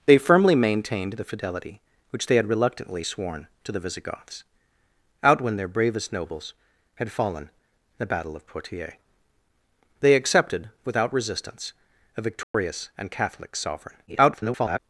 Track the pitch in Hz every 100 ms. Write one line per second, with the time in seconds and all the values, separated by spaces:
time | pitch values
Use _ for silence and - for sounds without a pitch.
0 | - 139 - 175 196 143 110 107 - 104
1 | 95 107 104 107 95 90 - 98 _ _
2 | _ 120 - 120 107 110 123 - - 90
3 | 82 - 90 80 78 _ - 98 110 -
4 | - - - - - _ _ _ _ _
5 | _ _ 139 151 123 104 92 104 117 107
6 | - 95 80 78 - _ _ _ _ -
7 | 113 - 107 80 73 _ _ _ _ _
8 | 110 87 80 78 _ 80 - 90 80 -
9 | _ _ _ _ _ _ _ _ _ _
10 | 143 139 - 180 156 87 107 _ - 113
11 | 117 131 110 90 - - - _ _ _
12 | _ - 113 - - 107 87 - - -
13 | 98 - 110 - - - - 76 - _
14 | - - 143 - 110 127 113 -